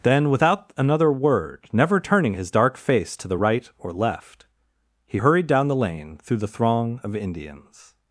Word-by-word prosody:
Then, 140 +4 +4
without 170 +8 +2
another 150 +3 +3
word, 145 +1 -1
never 200 -1 +3
turning 190 - +2
his 95 -2 -8
dark - - +3
face - - -1
to - - -12
the 90 -1 -3
right 110 +5 0
or 90 - -10
left, 110 +7 -5 0.6
he - - -5
hurried 165 +5 +3
down 140 -2 +2
the 140 - 0
lane 80 - -5
through 120 - -3
the 105 -1 -4
throng 115 +2 -1
of 100 +1 -7
Indians. 85 -8 -11
115 Hz, 180 wpm, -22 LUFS, 100-145 Hz, 0.6 s, Then